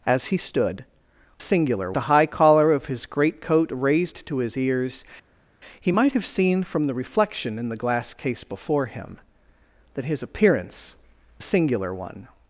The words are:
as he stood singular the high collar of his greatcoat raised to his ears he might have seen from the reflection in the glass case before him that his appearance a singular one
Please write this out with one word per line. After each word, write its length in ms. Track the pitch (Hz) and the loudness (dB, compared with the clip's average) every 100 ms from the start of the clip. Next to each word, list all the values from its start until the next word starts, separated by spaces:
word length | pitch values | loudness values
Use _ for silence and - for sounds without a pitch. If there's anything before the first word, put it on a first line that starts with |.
as 200 | - 131 | 2 0
he 120 | - 185 | 0 -4
stood 480 | - 143 104 90 - _ _ _ _ _ | -2 -2 -2 -4 -14 _ _ _ _ _
singular 520 | - 185 147 104 92 | 0 2 2 0 -2
the 80 | 95 | -4
high 240 | 117 147 | 4 4
collar 460 | 156 - 156 151 151 | 4 4 6 6 6
of 160 | 143 - | 2 0
his 180 | 123 | -8
greatcoat 640 | - - 151 - - 160 165 | -6 0 0 -2 0 2 2
raised 540 | 127 135 151 175 - - | -2 2 2 0 -8 -6
to 100 | 135 | -4
his 180 | 117 131 | -4 -2
ears 460 | 131 127 131 - - - _ _ _ _ - - | -2 0 -2 -8 -14 -20 _ _ _ _ -20 -4
he 120 | - | 0
might 220 | 196 269 | 2 2
have 140 | 254 - | 2 -2
seen 380 | - 185 185 | 0 2 2
from 220 | 185 160 147 | 0 -2 0
the 80 | |
reflection 640 | 127 123 - 208 - 123 110 | -2 -2 0 0 -2 -6 -6
in 120 | 117 | -6
the 60 | 113 | -4
glass 380 | 120 120 113 | -2 -2 -4
case 300 | - 135 117 | -8 -6 -6
before 420 | - 98 - 147 123 | -10 -12 -2 -2 -2
him 320 | - - - _ _ _ _ _ _ _ | -8 -14 -16 _ _ _ _ _ _ _
that 120 | - 131 | -10 -6
his 160 | 147 | -6
appearance 760 | 120 - 208 123 90 - - - _ _ _ _ | -6 2 4 4 -2 -12 -12 -16 _ _ _ _
a 40 | |
singular 520 | - 190 156 113 92 | -2 2 2 0 -2
one 340 | 92 92 95 101 _ | -6 -10 -14 -18 _